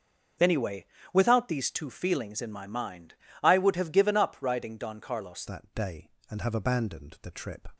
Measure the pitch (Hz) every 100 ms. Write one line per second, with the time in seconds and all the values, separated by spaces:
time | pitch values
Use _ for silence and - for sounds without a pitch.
0 | _ _ _ _ 180 156 110 98 - -
1 | - 185 190 247 233 147 - - 147 -
2 | 185 160 104 107 113 101 98 117 110 87
3 | 82 - - - 156 190 190 175 170 170
4 | 196 208 190 - 131 123 113 110 113 107
5 | - 117 95 90 - 95 - - 98 82
6 | - _ _ 104 101 110 110 123 110 76
7 | 73 - 87 - 98 82 -